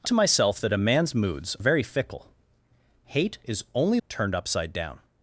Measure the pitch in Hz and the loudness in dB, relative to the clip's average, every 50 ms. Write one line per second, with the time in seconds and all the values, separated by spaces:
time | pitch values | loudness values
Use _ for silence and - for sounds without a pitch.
0 | - - 247 226 208 160 - - 113 101 101 - - 107 104 98 101 110 127 151 | 0 2 2 4 4 4 4 4 4 2 2 0 0 0 0 2 2 2 4 2
1 | 170 151 - 117 104 95 80 69 82 98 - - 101 127 160 156 113 - - 139 | 2 0 0 0 0 0 -2 -4 -6 -10 -10 -2 0 2 2 2 0 -2 -2 -4
2 | 127 - - - - - _ _ _ _ _ _ _ _ _ _ _ _ _ _ | -4 -4 -10 -16 -16 -20 _ _ _ _ _ _ _ _ _ _ _ _ _ _
3 | _ - - 139 175 214 - - - - 110 - - _ - 120 151 196 233 240 | _ -4 -2 -2 -2 -2 -4 -10 -8 -8 -8 -8 -8 _ -2 0 0 2 0 0
4 | _ _ - - 110 98 92 87 - - - 95 85 82 85 87 82 76 65 - | _ _ -6 -4 -2 -2 -2 -4 -4 -4 -4 -4 -4 -4 -6 -6 -6 -6 -8 -14
5 | _ _ _ _ | _ _ _ _